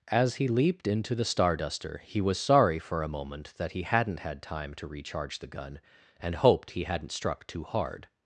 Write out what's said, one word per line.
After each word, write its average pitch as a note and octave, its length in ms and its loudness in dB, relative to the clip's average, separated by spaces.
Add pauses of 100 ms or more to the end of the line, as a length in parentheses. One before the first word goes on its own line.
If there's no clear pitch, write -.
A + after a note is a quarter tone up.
As A#2+ 280 4
he C3+ 120 0
leaped C3 400 2
into G#2+ 280 0
the A#2 80 -2
Starduster D#2+ 760 0
he - 200 -2
was F#2+ 180 2
sorry G#2+ 400 6
for E2 220 -4
a D#2 60 -2
moment D2 500 -8
that E2+ 140 -6
he F#2 120 -6
hadn't G#2+ 380 0
had D2 200 -8
time D2+ 340 -8
to - 120 -10
recharge D2 520 -8
the - 80 -10
gun, C#2+ 320 -10 (400)
and F2 160 -2
hoped G2 360 6
he F2 120 -4
hadn't D#2+ 280 -4
struck - 360 -4
too E2 160 -8
hard. D2+ 440 -4 (180)